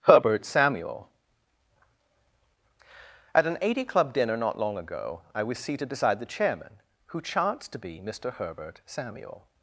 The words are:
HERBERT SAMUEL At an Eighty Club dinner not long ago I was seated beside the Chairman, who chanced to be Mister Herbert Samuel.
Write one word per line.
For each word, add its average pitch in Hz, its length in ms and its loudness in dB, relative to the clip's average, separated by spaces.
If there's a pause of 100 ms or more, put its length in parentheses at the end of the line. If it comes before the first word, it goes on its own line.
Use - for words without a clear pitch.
HERBERT 117 380 8
SAMUEL 139 680 0 (2250)
At 160 100 6
an 165 160 -2
Eighty 240 240 -2
Club 151 300 2
dinner 113 200 2
not 117 220 -2
long 104 220 -2
ago 82 420 -8 (140)
I 107 80 -2
was 120 160 -4
seated 143 300 -6
beside 120 300 0
the 117 60 -8
Chairman, 113 560 -4 (240)
who 165 160 -10
chanced 196 520 -2
to 117 60 -10
be 90 220 -12
Mister 110 320 -6
Herbert 80 560 -8
Samuel. 117 600 -12 (140)